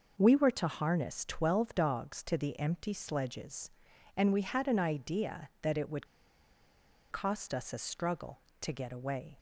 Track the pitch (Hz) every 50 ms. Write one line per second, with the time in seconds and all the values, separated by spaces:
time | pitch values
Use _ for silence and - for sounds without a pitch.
0 | _ _ - - 190 226 262 285 294 262 - - 175 156 - - 156 156 175 170
1 | 123 80 - - - - - - 160 160 180 208 233 - - - 165 147 131 117
2 | 127 143 - - - - 170 143 147 - - - 139 151 170 - - 208 202 -
3 | - - 151 143 135 123 - - - - - - - - - _ - - - -
4 | - - _ - 196 202 196 202 196 - - 262 269 277 233 202 175 160 156 143
5 | 123 - 160 208 214 135 - - 151 - _ _ - 156 151 151 143 - 151 143
6 | - _ _ _ _ _ _ _ _ _ _ _ _ _ _ _ _ _ _ _
7 | _ _ - - - 196 214 - - - - 123 - - - 117 - - - -
8 | 170 175 175 - - - - - _ _ _ _ - - 131 - 131 120 123 123
9 | 127 135 139 127 - - - -